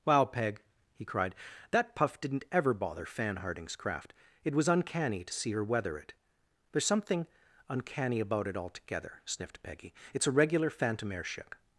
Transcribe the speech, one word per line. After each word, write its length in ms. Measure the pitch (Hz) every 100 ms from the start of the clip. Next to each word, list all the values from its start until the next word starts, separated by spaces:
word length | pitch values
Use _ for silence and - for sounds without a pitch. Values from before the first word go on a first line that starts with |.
"Wow, 200 | - 143
Peg!" 360 | 131 123 110 104 _ _ _
he 120 | _
cried, 300 | - 107 92 - - - -
"that 240 | 226 233
puff 240 | - 151 -
didn't 260 | 143 135 -
ever 220 | 180 139
bother 320 | 104 95 80
Fan 320 | 82 - 107 92
Harding's 380 | 92 85 82
craft. 380 | - 104 78 - - - _
It 120 | 160
was 120 | 143 156
uncanny 560 | 175 170 170 147 98
to 100 | 87
see 200 | - 117
her 120 | 107
weather 340 | 104 117 92 76
it." 160 | - - _ _ _ _ _
"There's 140 | 151
something 420 | - 208 - 175 160 _ _ _ -
uncanny 500 | 131 - - 131 117
about 280 | 101 107 98
it 100 | 95
altogether," 640 | 90 - - 87 - -
sniffed 360 | - - 90 -
Peggy; 300 | - 80 - - -
"it's 140 | 135 147
a 40 |
regular 380 | 131 156 165 156
phantom 420 | - 120 110 107
airship." 440 | 92 - - - - _